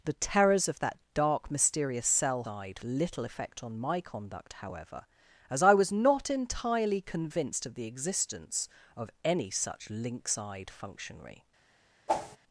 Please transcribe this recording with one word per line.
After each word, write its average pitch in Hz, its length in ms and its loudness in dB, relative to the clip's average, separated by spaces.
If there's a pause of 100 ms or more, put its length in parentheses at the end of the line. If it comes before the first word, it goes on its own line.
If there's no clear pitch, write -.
The 151 100 -2
terrors 196 540 4
of 156 120 -6
that - 180 -2 (160)
dark, 151 380 2
mysterious 139 560 0
cell 127 400 2
eyed 98 360 -10
little 131 400 -2
effect - 380 -8
on 113 180 -8
my 165 220 -2
conduct, 101 520 -10
however, 87 520 -12 (420)
as 135 140 0
I 202 140 12
was 196 160 4
not 262 360 4
entirely 233 760 0
convinced 156 680 -2
of 113 80 -12
the 120 100 -6
existence 123 800 -4 (280)
of 113 140 -8 (120)
any 156 280 0
such - 400 -6
lynx 117 480 -4
eyed 98 320 -10
functionary. - 760 -14 (1040)